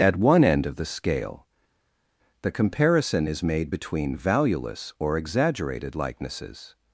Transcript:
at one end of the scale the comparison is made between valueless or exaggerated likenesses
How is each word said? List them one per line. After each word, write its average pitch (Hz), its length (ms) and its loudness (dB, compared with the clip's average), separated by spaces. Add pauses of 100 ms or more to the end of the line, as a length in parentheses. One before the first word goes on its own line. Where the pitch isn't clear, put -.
at 95 140 4
one 143 280 6
end 73 220 4
of 71 120 -6
the 82 80 -6
scale 64 600 -4 (960)
the 95 100 -2
comparison 117 760 2
is 78 160 -4
made 80 300 0
between 73 480 -4
valueless 92 800 -2
or 76 180 0
exaggerated 80 800 -2
likenesses - 800 -8 (200)